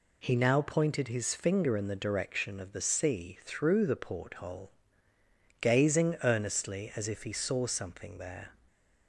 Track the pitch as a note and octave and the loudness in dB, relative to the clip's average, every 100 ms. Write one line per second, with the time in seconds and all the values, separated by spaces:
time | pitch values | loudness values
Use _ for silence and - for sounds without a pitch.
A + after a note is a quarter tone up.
0 | _ _ - B2 B2 C#3 D3 - D3+ D3 | _ _ 0 4 6 4 2 2 2 0
1 | A#2+ B2 A2+ - F3 G3 D3+ G#2 G2+ G2 | -4 -4 -4 -2 0 2 2 0 -2 -2
2 | G#2 G2+ - - - G2 F#2+ G2+ - - | -2 -2 -2 -4 -6 -8 -8 -6 -2 0
3 | D#3 G#2 E2+ - - - D3+ G#3 F#3+ A2+ | 0 0 -6 -14 -12 -2 2 4 2 0
4 | - F2+ E2+ - F2 F2+ G2 _ _ _ | -4 -8 -8 -10 -10 -10 -14 _ _ _
5 | _ _ _ _ _ _ A#2 B2 D3+ D3+ | _ _ _ _ _ _ 4 6 8 6
6 | E3 E3 B2 A2+ G2+ - - G2 G#2+ - | 2 2 2 2 2 -4 -4 -6 -6 -6
7 | G#2+ G#2 A2+ - - C3 B2 - F#2+ - | -4 -6 -6 -6 -2 -2 0 -2 -6 -10
8 | F#2 F#2 F2+ F#2 F#2+ - _ _ _ _ | -14 -10 -10 -10 -14 -18 _ _ _ _